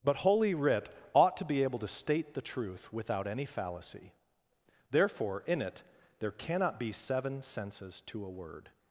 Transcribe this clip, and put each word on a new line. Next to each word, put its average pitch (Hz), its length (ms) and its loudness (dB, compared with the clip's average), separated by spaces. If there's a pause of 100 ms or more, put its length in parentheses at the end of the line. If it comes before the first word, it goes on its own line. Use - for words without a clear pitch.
But 139 140 4
Holy 208 360 6
Writ 139 400 2 (200)
ought 170 240 8
to - 80 -6
be 143 180 2
able 127 160 0
to 104 80 -4
state - 460 -2
the 131 80 -4
truth 98 500 -6
without 107 360 -2
any 120 180 -2
fallacy. 92 680 -8 (760)
Therefore 120 520 2
in 165 200 0
it 95 220 -6 (360)
there 107 120 -2
cannot 165 480 -2
be 117 120 -2
seven 131 500 -2
senses 98 600 -10
to 104 240 -8
a 95 40 -8
word. 85 420 -12 (180)